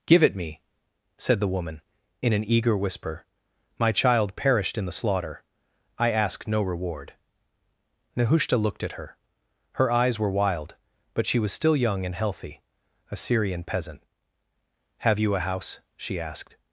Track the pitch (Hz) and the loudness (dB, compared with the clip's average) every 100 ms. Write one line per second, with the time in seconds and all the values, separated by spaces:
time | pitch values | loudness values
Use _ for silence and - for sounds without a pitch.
0 | - 165 156 98 80 80 _ _ _ _ | 6 6 6 2 -6 -8 _ _ _ _
1 | _ - - 113 98 92 82 78 _ _ | _ -6 0 2 2 -2 -4 -10 _ _
2 | _ _ 123 104 107 117 117 104 95 - | _ _ 0 0 2 2 2 0 -2 -2
3 | 82 76 _ _ _ _ _ _ 113 107 | -6 -8 _ _ _ _ _ _ 0 2
4 | 127 120 104 - 139 117 95 - 95 - | 2 2 0 0 0 0 0 -4 -2 -2
5 | 110 95 85 73 _ _ _ _ _ - | 0 -2 -4 -10 _ _ _ _ _ -2
6 | 120 110 104 - - 107 95 87 90 76 | 0 2 -2 -4 -2 -2 -2 -2 -4 -6
7 | 69 - _ _ _ _ _ _ _ _ | -12 -20 _ _ _ _ _ _ _ _
8 | _ - 117 156 - 117 107 - 92 - | _ -2 2 2 2 2 0 -2 -8 -6
9 | 76 - _ _ _ _ _ - 131 120 | -12 -16 _ _ _ _ _ 0 2 4
10 | 127 107 104 95 101 85 76 - _ _ | 2 2 0 2 0 0 -6 -14 _ _
11 | _ - 113 123 107 - 160 151 117 98 | _ -4 0 0 0 0 0 2 0 0
12 | 92 87 107 - 80 76 _ _ _ _ | -4 -2 -4 -4 -12 -14 _ _ _ _
13 | _ 98 - 117 101 87 85 92 82 76 | _ -2 2 2 2 -4 -4 -4 -4 -12
14 | _ _ _ _ _ _ _ _ _ _ | _ _ _ _ _ _ _ _ _ _
15 | 117 104 107 98 87 92 - - _ _ | 0 2 2 0 -2 -4 -4 -8 _ _
16 | - 92 80 76 - - _ | -6 -6 -4 -6 -8 -14 _